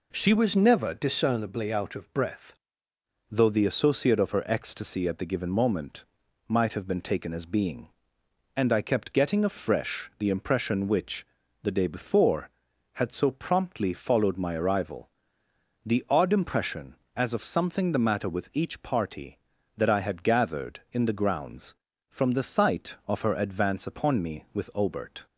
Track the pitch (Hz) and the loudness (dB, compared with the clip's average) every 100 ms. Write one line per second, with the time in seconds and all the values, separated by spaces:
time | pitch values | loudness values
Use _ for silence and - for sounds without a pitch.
0 | _ - 196 214 220 196 214 214 104 - | _ -2 2 4 4 6 6 4 2 -2
1 | 139 - 143 120 104 110 107 107 98 - | -2 0 0 0 -2 -4 -2 -2 -4 -10
2 | - 139 117 - - _ _ _ _ _ | -6 -2 -2 -4 -20 _ _ _ _ _
3 | _ _ _ 107 113 104 101 - 147 139 | _ _ _ 4 4 6 2 4 2 4
4 | 131 107 95 101 - 113 - - 107 95 | 2 4 2 0 0 -4 -4 -6 -4 -2
5 | 87 80 87 92 90 98 123 92 71 - | -2 -2 -4 -2 0 0 0 0 -6 -14
6 | _ _ _ _ _ 113 113 107 95 90 | _ _ _ _ _ 0 2 -2 -4 -4
7 | - 92 85 82 82 104 95 65 - _ | -2 -4 -4 -8 -2 -2 -2 -6 -16 _
8 | _ _ _ _ _ - 127 110 - 120 | _ _ _ _ _ -2 0 0 0 -2
9 | - 135 143 208 208 - - 92 - - | 0 0 2 2 0 -4 0 0 0 -8
10 | - _ 101 95 - 127 - 98 98 101 | -10 _ 0 0 0 0 2 -2 0 0
11 | - - - _ _ _ 104 98 90 82 | -2 -12 -14 _ _ _ -4 0 -2 -4
12 | - 202 151 78 - _ _ _ _ - | 0 4 4 2 -6 _ _ _ _ -4
13 | 123 - 139 135 - 180 185 - 98 85 | -4 0 0 0 0 0 0 -2 -2 -2
14 | - 117 104 92 90 82 90 98 82 65 | 0 2 2 0 -4 0 0 0 -2 -10
15 | - _ _ _ _ _ _ _ 110 123 | -16 _ _ _ _ _ _ _ -2 -2
16 | - 147 180 202 175 131 - - 69 64 | 2 2 2 0 0 -2 -2 -8 -12 -20
17 | _ 120 123 113 - 170 180 - 185 147 | _ -4 -2 -2 -2 -2 -2 -2 0 2
18 | 113 104 98 85 - 147 165 - - 123 | 0 0 -2 -4 -4 -4 -4 -6 -4 -2
19 | 101 - 67 - _ _ _ - 110 104 | -2 -8 -16 -18 _ _ _ 0 2 2
20 | 98 87 - 117 104 73 64 - _ 120 | 0 -2 2 2 2 -2 -8 -12 _ 0
21 | 117 104 101 82 65 62 - - _ _ | 0 2 0 0 -8 -14 -18 -20 _ _
22 | _ - 127 123 127 - 202 87 - - | _ -2 0 2 0 2 2 0 -6 -12
23 | - 104 113 82 101 95 101 98 - - | -6 -2 -2 0 -4 0 -2 0 -6 -4
24 | 151 123 85 78 _ 104 - 104 101 76 | -2 0 -2 -8 _ -6 -6 -2 -2 -2
25 | - - - | -10 -16 -20